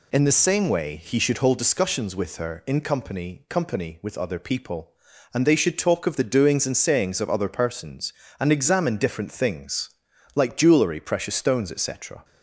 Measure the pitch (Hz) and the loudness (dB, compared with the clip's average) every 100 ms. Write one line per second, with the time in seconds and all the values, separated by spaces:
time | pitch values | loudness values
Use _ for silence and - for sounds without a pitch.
0 | _ 139 143 139 - 202 185 90 76 76 | _ 2 4 4 2 2 2 0 -2 -8
1 | - 117 - 117 131 127 120 - 180 - | -4 -2 0 2 2 2 0 0 0 0
2 | 104 92 87 - 82 82 - 143 - 139 | -4 -4 -6 -6 -8 -6 -2 -2 0 -4
3 | - 95 87 90 _ 175 165 110 82 85 | -2 -6 -6 -10 _ -4 -2 -4 -6 -8
4 | 104 - 90 87 - 127 - 85 80 _ | -8 -6 -6 -6 -4 -6 -4 -10 -10 _
5 | _ - - 120 131 156 180 - 180 170 | _ -20 -6 0 2 4 2 0 0 2
6 | 180 147 117 131 143 143 131 127 - 139 | 0 -2 2 4 4 4 0 0 2 2
7 | 92 92 110 95 98 - 123 - 78 67 | 0 -2 -2 0 -2 0 -2 -2 -14 -12
8 | - _ - - 147 151 131 190 151 107 | -12 _ -20 -2 0 2 2 2 0 0
9 | 127 - 98 - 123 76 69 - - _ | -2 -2 -8 -2 -2 -2 -8 -8 -10 _
10 | _ _ _ - 127 - 165 156 95 78 | _ _ _ 0 0 4 6 8 6 0
11 | - 95 - - - 127 92 - - - | -4 -4 -4 -2 0 0 -2 -6 -6 -8
12 | - - _ _ | -14 -18 _ _